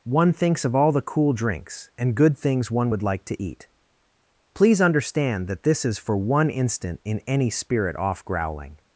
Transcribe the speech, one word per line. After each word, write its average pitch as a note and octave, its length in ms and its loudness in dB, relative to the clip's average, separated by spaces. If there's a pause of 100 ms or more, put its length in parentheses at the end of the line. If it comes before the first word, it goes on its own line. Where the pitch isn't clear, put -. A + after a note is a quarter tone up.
One D#3+ 300 2
thinks E3+ 320 0
of A#2+ 80 0
all C#3+ 180 4
the C#3 120 0
cool D3+ 280 0
drinks G#2+ 640 -4
and A#2+ 200 -2
good D3 200 6
things C3 360 -2
one A#2+ 180 0
would G#2+ 160 0
like G2 220 -2
to - 180 -8
eat. E2+ 260 -8 (840)
Please G#3 260 4
understand C#3+ 680 0
that F#2+ 160 -6
this D3+ 220 0
is A2+ 120 0
for - 180 -2
one C3+ 360 0
instant A2+ 520 -4
in G#2+ 240 -4
any C3+ 220 0
spirit G#2 460 -2
off F#2 280 -4
growling. D#2 540 -6 (180)